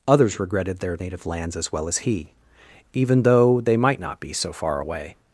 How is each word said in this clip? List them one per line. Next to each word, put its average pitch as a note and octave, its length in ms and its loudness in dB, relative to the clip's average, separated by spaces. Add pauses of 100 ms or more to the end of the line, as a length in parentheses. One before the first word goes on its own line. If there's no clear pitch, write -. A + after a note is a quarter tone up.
Others C3+ 320 4
regretted F#2 400 -4
their F2+ 200 -6
native F#2 280 -10
lands E2+ 300 -6
as - 160 -8
well D#2 160 -4
as E2 100 -4
he, F#2+ 360 -6 (580)
even B2+ 300 2
though B2 380 6
they A#2 160 2
might C3 240 0
not - 220 -10
be D2 120 -14
so F2 200 -6
far D2+ 280 -4
away. D2+ 380 -10 (160)